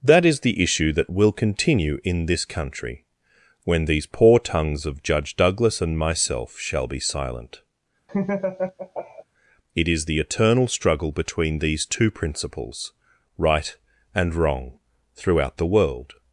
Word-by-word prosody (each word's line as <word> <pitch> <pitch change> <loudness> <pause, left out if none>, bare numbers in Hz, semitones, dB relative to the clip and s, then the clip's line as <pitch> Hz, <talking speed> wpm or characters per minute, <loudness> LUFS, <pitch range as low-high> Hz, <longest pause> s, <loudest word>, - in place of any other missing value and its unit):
That 170 +6 +8
is 160 -4 +5
the 120 -9 +1
issue 80 -3 +2
that - - -1
will 105 +4 +4
continue 105 - +1
in 90 -3 -2
this 85 -1 0
country - - -8 0.6
when 85 -2 +1
these 75 -1 0
poor 115 +7 +7
tongues 75 -6 -3
of 75 -1 -7
Judge 75 -1 -2
Douglas 105 +5 +2
and 80 -2 -2
myself 80 +1 -1
shall 65 - -3
be - - -8
silent. - - -5 2.1
It 85 - +1
is 80 -2 0
the 80 -1 -1
eternal 115 +10 +3
struggle 80 -8 0
between 80 +1 -3
these 75 0 -1
two 115 -2 +1
principles 85 -6 -7 0.4
right 80 -1 +1 0.4
and 85 -2 0
wrong 70 -6 -2 0.4
throughout - - -1
the 85 - -1
world. 75 - +1
80 Hz, 135 wpm, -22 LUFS, 75-105 Hz, 2.1 s, That